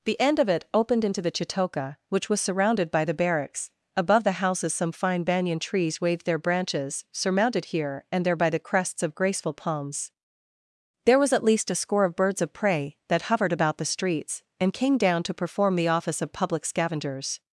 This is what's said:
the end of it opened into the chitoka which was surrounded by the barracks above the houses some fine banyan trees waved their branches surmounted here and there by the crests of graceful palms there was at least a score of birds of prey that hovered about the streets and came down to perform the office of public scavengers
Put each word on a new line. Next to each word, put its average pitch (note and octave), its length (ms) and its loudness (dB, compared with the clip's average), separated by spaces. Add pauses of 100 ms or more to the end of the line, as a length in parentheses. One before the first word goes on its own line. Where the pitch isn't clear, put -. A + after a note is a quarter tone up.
the - 160 -2
end D4 200 4
of A#3+ 100 2
it E3 240 0
opened A3+ 320 2
into G3 160 -2
the E3+ 100 0
chitoka D#3+ 640 -4 (120)
which F#3+ 180 -2
was G#3 140 0
surrounded F#3+ 480 0
by D#3 160 2
the E3 80 0
barracks E3 560 -2 (260)
above G3 280 4
the F#3 200 0
houses F#3 300 0
some E3+ 180 0
fine F3+ 320 -2
banyan F3 360 0
trees E3+ 420 -2
waved F3 240 0
their E3 140 0
branches F3 720 -2
surmounted G3 540 0
here C#3+ 460 -4
and F3+ 140 0
there F3+ 100 2
by E3 140 2
the D#3+ 100 0
crests - 440 -2
of D#3+ 100 -4
graceful F#3+ 400 -2
palms D3 580 -6 (960)
there B3+ 140 6
was C#4 140 4
at A#3+ 100 0
least A3 260 2
a F#3+ 60 -2
score G3+ 300 2
of E3+ 100 -4
birds F#3+ 260 0
of E3 120 -2
prey D3+ 440 -2 (120)
that E3+ 140 0
hovered G#3 300 0
about D#3 240 0
the D#3+ 80 -4
streets - 560 -2 (180)
and F#3 140 2
came C4+ 240 2
down F3+ 260 2
to F3 120 -4
perform F#3+ 400 0
the E3 140 2
office E3 320 0
of D#3+ 120 -4
public F3 320 -2
scavengers D3+ 760 -4 (200)